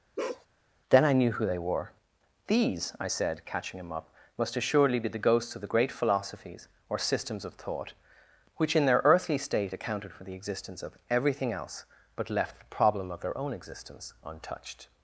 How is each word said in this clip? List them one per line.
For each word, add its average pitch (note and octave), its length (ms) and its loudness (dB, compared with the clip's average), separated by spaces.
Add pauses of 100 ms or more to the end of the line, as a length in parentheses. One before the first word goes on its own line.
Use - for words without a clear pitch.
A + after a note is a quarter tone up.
(920)
Then C3+ 140 8
I D3 80 4
knew B2+ 180 6
who G#2+ 160 -2
they F2+ 120 -2
were." E2+ 340 -2 (540)
"These," E3+ 540 0
I F#2+ 60 -4
said, F2 400 -2
catching - 320 -6
him F2 120 -10
up, D#2+ 200 -8 (260)
"must - 180 -2
assuredly C3 440 4
be A2 100 0
the G#2 180 0
ghosts A#2 280 4
of G2 80 -8
the G2+ 40 -8
great A#2+ 240 2
philosophies, G2 760 -2 (220)
or G#2+ 80 -2
systems A2 460 -2
of F2+ 100 -8
thought, - 400 -8 (640)
which D#3 180 0
in D3 100 6
their B2+ 180 6
earthly D#3+ 360 4
state G#2 340 -2
accounted G2+ 400 -6
for - 120 -16
the F#2+ 100 -8
existence F#2+ 480 -8
of - 140 -10 (120)
everything B2+ 440 0
else, - 320 -8 (300)
but G#2+ 140 -4
left G2+ 300 -2
the - 60 -20
problem G#2 460 2
of F2 100 -8
their - 160 -4
own C#3 160 -4
existence - 600 -12 (100)
untouched." - 640 -10 (160)